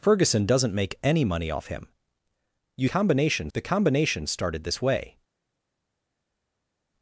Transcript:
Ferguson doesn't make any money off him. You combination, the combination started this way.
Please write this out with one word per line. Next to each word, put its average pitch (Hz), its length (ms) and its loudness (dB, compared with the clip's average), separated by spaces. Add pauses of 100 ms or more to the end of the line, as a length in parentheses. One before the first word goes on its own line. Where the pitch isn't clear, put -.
Ferguson 170 460 2
doesn't 123 260 2
make 98 300 -4
any 156 200 2
money 85 280 -2
off - 160 -6
him. - 200 -10 (880)
You 127 140 0
combination, 135 680 0
the - 80 -4
combination 151 640 0
started 80 360 -4
this 85 160 -4
way. 127 380 -2 (1800)